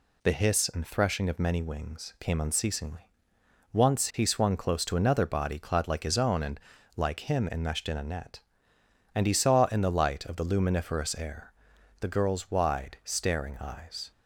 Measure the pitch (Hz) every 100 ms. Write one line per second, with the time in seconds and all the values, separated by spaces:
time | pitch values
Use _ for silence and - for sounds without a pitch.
0 | _ _ 87 80 107 104 - 87 80 -
1 | 98 - 92 82 87 85 82 73 76 78
2 | - _ - 82 78 - 110 - 78 80
3 | - _ _ _ _ _ _ 101 131 135
4 | - - 110 - 104 92 - 82 - 87
5 | 107 135 90 76 73 73 - 87 85 78
6 | 80 113 127 87 73 69 - - _ -
7 | 76 76 - 143 98 82 82 78 - 76
8 | 73 87 - - _ _ _ _ _ _
9 | _ 107 101 98 135 131 127 107 92 87
10 | 73 69 - 87 85 98 92 90 - 82
11 | 76 - 80 73 - _ _ _ _ _
12 | 95 101 98 95 - 95 82 69 67 -
13 | - - 92 82 69 69 71 - 80 -
14 | - _